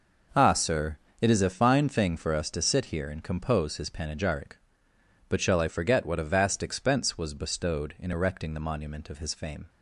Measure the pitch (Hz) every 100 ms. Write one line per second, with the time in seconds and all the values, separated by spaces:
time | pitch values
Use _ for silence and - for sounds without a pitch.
0 | _ _ _ 139 123 - - 78 76 76
1 | _ _ 113 110 92 - 120 135 147 -
2 | 92 82 82 78 78 87 - - - 78
3 | 71 76 - 90 - 113 76 - 76 -
4 | 78 76 98 73 - - _ _ _ _
5 | _ _ _ 95 - 90 80 - 85 127
6 | - 82 78 95 98 - 82 - 135 135
7 | - - 80 73 85 - 90 78 73 -
8 | 92 85 92 92 80 78 78 78 76 76
9 | - 76 78 - 82 73 80 _